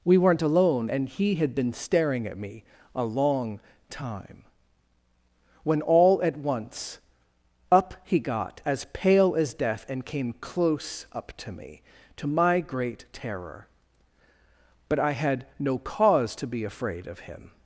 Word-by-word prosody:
We 180 +1 +7
weren't 180 -2 +5
alone, 155 -7 +3
and 135 0 -1
he 200 +9 0
had 155 -6 0
been 125 -2 -1
staring 140 -4 0
at 105 - -10
me 105 +2 -11 0.3
a 125 - -1
long 125 -3 -1 0.3
time, - - -11 1.2
when 155 -1 +1
all 170 +4 +6
at 165 -4 0
once, 140 -7 -5 0.7
up 185 +1 +6
he 175 -2 +1
got, 120 -7 -5
as 140 -3 -2
pale 190 -1 +5
as 155 -7 0
death, 110 -1 -3
and 130 -1 -6
came 130 -6 -5
close 165 -4 -2
up - - -9
to - - -11
me, - - -16 0.4
to - - -6
my 170 +4 +4
great 125 - -5
terror. 100 -7 -10 1.2
But - - +1
I 150 - +2
had 135 -3 -2
no 135 -2 -1
cause 195 - +3
to 140 - -6
be 120 -2 -5
afraid 90 -4 -7
of - - -12
him. - - -16
140 Hz, 150 wpm, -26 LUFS, 120-170 Hz, 1.2 s, We